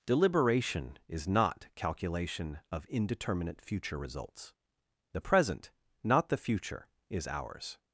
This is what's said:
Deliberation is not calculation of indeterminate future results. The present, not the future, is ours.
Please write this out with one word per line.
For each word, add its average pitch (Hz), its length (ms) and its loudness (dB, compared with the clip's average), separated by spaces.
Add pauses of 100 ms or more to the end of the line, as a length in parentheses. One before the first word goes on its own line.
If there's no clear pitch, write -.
Deliberation 127 880 2 (100)
is 80 200 -4
not 101 480 2
calculation 85 800 -4 (140)
of 82 160 -6
indeterminate 101 720 -4
future - 380 -6
results. 69 560 -10 (580)
The - 80 -4
present, 147 520 2 (300)
not 131 280 4
the 135 80 2
future, - 500 -4 (220)
is 85 180 -4
ours. - 500 -8 (160)